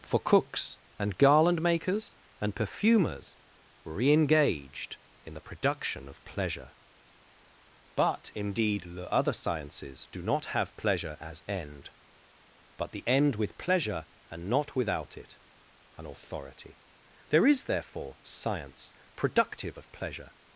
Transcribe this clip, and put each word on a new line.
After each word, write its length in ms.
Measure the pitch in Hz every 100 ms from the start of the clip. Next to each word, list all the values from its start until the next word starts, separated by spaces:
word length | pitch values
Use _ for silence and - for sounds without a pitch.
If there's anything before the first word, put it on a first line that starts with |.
For 180 | - 120
cooks 580 | - 196 - - - - - -
and 200 | 104 98
garland 440 | 139 151 165 170
makers 540 | 170 170 - 202 - - - -
and 140 | 107
perfumers 840 | - 110 - 214 226 123 69 - - _ - _ -
re 280 | 82 82 131
engaged 880 | 151 147 156 139 78 69 - - - - -
in 100 | -
the 80 | 78
production 680 | - 82 131 147 - - 67
of 160 | -
pleasure. 480 | - - 92 73 65 - - - - - - - - - - - -
But 360 | - 165 - -
indeed 500 | 107 104 101 107 104
the 260 | 87 90 90
other 220 | 120 143
sciences 760 | 123 - 80 73 - 69 65 -
do 100 | 95
not 240 | 92 147
have 300 | - 120 98 -
pleasure 400 | 107 92 82 76
as 240 | 80 80 -
end, 420 | 98 73 73 - - - - _ - - - - -
but 140 | 85
the 120 | 101
end 300 | 120 135 147
with 220 | 107 104 -
pleasure 480 | - 185 110 87 - - -
and 180 | 92 90
not 260 | 127 143
without 420 | 131 104 85 - -
it; 200 | - - - - - - - -
an 80 |
authority 720 | 80 69 - 82 67 - - - _ - - - -
there 160 | 156
is, 180 | 247 277
therefore, 540 | - 92 - 85 69 67
science 680 | - - 117 95 69 - - - - -
productive 640 | 139 - 220 - 87 -
of 140 | -
pleasure. 420 | - 87 78 69 - _